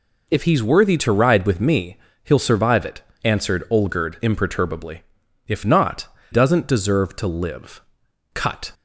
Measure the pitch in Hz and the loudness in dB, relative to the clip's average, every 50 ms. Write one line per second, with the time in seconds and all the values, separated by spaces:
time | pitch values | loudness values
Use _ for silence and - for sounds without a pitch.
0 | _ _ _ _ _ _ 165 143 - 170 165 135 110 107 143 190 220 196 180 147 | _ _ _ _ _ _ -2 0 2 2 2 2 2 4 4 4 4 4 2 0
1 | - 120 101 98 113 127 120 101 90 104 92 87 104 147 165 110 87 87 - _ | 0 0 2 4 4 4 4 4 2 0 -2 0 0 0 0 0 -2 -6 -14 _
2 | _ _ _ _ _ - 147 131 - - 117 98 110 117 120 104 85 - - - | _ _ _ _ _ 2 2 2 4 0 0 2 2 2 2 0 0 -4 -12 -14
3 | _ _ _ _ - 117 110 101 - - 95 87 - - 117 110 101 90 - 90 | _ _ _ _ -2 0 0 0 0 -2 -4 -4 -2 0 0 0 0 0 -2 -4
4 | 82 80 82 - - 113 107 90 98 87 - - 90 82 87 80 85 80 76 - | -4 -6 -6 -4 -2 -2 0 0 -2 -4 -2 -4 -4 -4 -4 -10 -10 -14 -14 -16
5 | _ _ _ _ _ _ _ _ _ - 107 - - 104 147 190 143 90 - - | _ _ _ _ _ _ _ _ _ -8 -8 -4 0 2 2 2 2 -2 -6 -10
6 | - - _ _ _ _ - 113 131 135 175 175 - - 139 107 92 101 101 98 | -16 -18 _ _ _ _ 2 2 2 4 2 0 0 0 -2 0 0 0 0 0
7 | 95 92 - - 110 95 82 85 90 82 65 62 - - - - _ _ _ _ | 0 -2 -4 -8 -6 -6 -4 -4 -6 -6 -8 -10 -16 -20 -20 -20 _ _ _ _
8 | _ _ _ _ _ _ _ - - 117 - - - - - _ | _ _ _ _ _ _ _ -6 -6 -6 -6 -8 -16 -18 -18 _